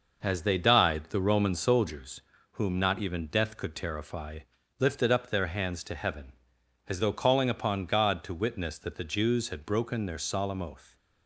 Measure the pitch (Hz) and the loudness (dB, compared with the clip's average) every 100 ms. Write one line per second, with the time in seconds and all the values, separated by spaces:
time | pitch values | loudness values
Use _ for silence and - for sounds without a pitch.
0 | _ _ 104 92 95 95 117 120 87 78 | _ _ -2 0 2 4 6 6 6 2
1 | - 104 95 104 98 87 - 123 92 73 | -2 0 2 4 2 2 4 4 2 -4
2 | 65 - _ _ _ - 101 92 95 92 | -14 -18 _ _ _ -4 -2 2 2 0
3 | 95 87 78 107 110 - 87 - 85 78 | -2 -4 0 0 0 -2 -8 -6 -6 -6
4 | - 82 76 78 - _ _ _ 135 139 | -8 -8 -8 -12 -16 _ _ _ 0 2
5 | 117 120 - 101 87 98 92 87 - 82 | 2 2 2 -2 0 -2 -4 -4 -8 -4
6 | 101 76 67 - _ _ _ _ - 92 | -4 -4 -14 -20 _ _ _ _ -8 -2
7 | 104 104 127 131 127 113 110 98 87 107 | 0 2 2 4 2 0 -2 -2 0 2
8 | 107 92 - 87 113 98 82 - 87 - | 2 0 -6 -4 -4 -2 -6 -6 -10 -8
9 | 82 104 113 120 113 78 76 107 120 117 | -6 0 0 0 -2 -8 -2 -2 -2 -4
10 | 101 80 - 101 98 95 85 71 - _ | -4 -4 -4 -2 -2 -2 -6 -8 -20 _
11 | _ _ | _ _